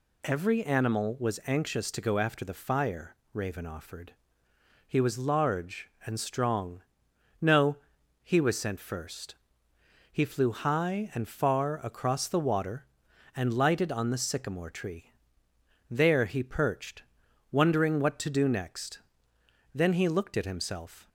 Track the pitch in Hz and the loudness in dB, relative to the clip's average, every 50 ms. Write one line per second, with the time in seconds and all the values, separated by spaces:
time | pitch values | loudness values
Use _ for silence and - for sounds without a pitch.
0 | _ _ _ _ - - 139 143 175 220 226 226 220 143 139 131 127 120 113 107 | _ _ _ _ -2 -2 -2 0 2 2 2 2 0 2 2 2 4 4 2 2
1 | 104 107 117 131 123 113 107 - - - 135 147 156 - - 113 104 - - - | 0 -2 -2 -2 -2 -2 -2 -2 -4 -2 -2 0 0 -2 -4 -4 -4 -4 -8 -4
2 | - 113 104 104 107 113 - - 98 95 92 - - - 131 139 143 117 87 80 | -2 0 2 2 0 0 -2 -6 -8 -8 -8 -10 -4 -2 0 0 0 -2 -2 -6
3 | 80 82 - _ _ _ - 110 98 92 85 90 85 82 78 80 - - - 85 | -10 -14 -20 _ _ _ -6 -4 -4 -4 -4 -6 -8 -8 -10 -12 -14 -14 -16 -16
4 | 87 - - _ _ _ _ _ _ _ _ _ _ _ _ _ _ _ - 135 | -16 -18 -20 _ _ _ _ _ _ _ _ _ _ _ _ _ _ _ 2 2
5 | 123 123 110 127 127 143 147 151 156 135 101 90 85 90 95 - - _ _ _ | 2 2 0 0 -2 0 2 2 2 2 0 -2 -4 -10 -14 -16 -16 _ _ _
6 | - 117 110 110 - - - - 123 120 117 104 92 87 87 90 _ _ _ _ | -8 -6 -6 -6 -6 -4 -2 0 2 2 2 0 -2 -4 -10 -14 _ _ _ _
7 | _ _ _ _ _ _ _ _ 165 160 156 147 143 143 147 - _ _ _ _ | _ _ _ _ _ _ _ _ 4 6 6 6 6 4 0 -4 _ _ _ _
8 | _ _ _ _ _ - 185 170 147 123 107 - - 110 98 - - - 104 90 | _ _ _ _ _ 2 2 4 4 4 2 0 -4 -6 -6 -6 -8 -8 -8 -8
9 | 80 85 - - - - - _ _ _ _ _ _ _ _ _ _ _ _ _ | -8 -12 -14 -14 -14 -16 -18 _ _ _ _ _ _ _ _ _ _ _ _ _
10 | _ _ _ - 151 - - - 131 120 110 - - 147 147 160 170 180 190 202 | _ _ _ -2 -2 -2 2 2 2 2 2 0 0 0 2 2 0 0 -2 -4
11 | 214 - - 123 110 - - - - 139 131 135 139 147 151 - - 117 - - | -4 -4 -4 -6 -6 -6 -4 0 2 2 4 2 0 -2 -4 -6 -8 -10 -10 -2
12 | - 127 131 131 - - - 175 151 135 107 98 92 92 107 139 - _ _ _ | -2 -2 0 0 -2 -2 -2 0 2 2 0 0 0 -4 -8 -10 -12 _ _ _
13 | _ _ _ - - - _ 135 127 123 113 123 135 151 170 165 185 160 131 113 | _ _ _ -20 -20 -12 _ -2 0 0 2 4 4 4 4 2 0 -2 -2 -2
14 | 113 117 127 127 - - - 127 - 104 95 90 85 82 - - - 101 85 82 | 0 0 0 -2 -2 -4 -4 -4 -4 -6 -8 -8 -10 -12 -12 -10 -10 -10 -10 -10
15 | _ _ _ _ _ _ _ _ _ _ _ _ _ _ _ _ _ _ 120 117 | _ _ _ _ _ _ _ _ _ _ _ _ _ _ _ _ _ _ 0 2
16 | 151 165 156 135 117 95 - 135 123 131 - - 151 117 87 - - - - - | 4 4 6 4 2 2 0 -4 -4 -4 -2 0 0 0 0 -4 -10 -16 -16 -18
17 | - _ _ _ _ _ _ _ _ _ - 135 156 165 160 156 160 156 156 147 | -20 _ _ _ _ _ _ _ _ _ 2 4 4 6 4 4 2 2 2 2
18 | 139 151 - - - 156 135 139 139 135 123 101 87 - _ - - - - - | 0 0 -2 -2 -8 -2 0 2 2 4 2 0 -2 -6 _ -12 -12 -12 -14 -18
19 | _ _ _ _ _ _ _ _ _ _ _ _ _ _ - 131 165 185 180 175 | _ _ _ _ _ _ _ _ _ _ _ _ _ _ 0 2 2 4 4 4
20 | 190 170 160 185 196 - - 107 92 95 95 87 - - 98 85 82 82 - - | 2 2 2 0 0 0 -4 -4 -2 -2 -4 -6 -6 -6 -6 -8 -8 -14 -18 -20
21 | - _ | -20 _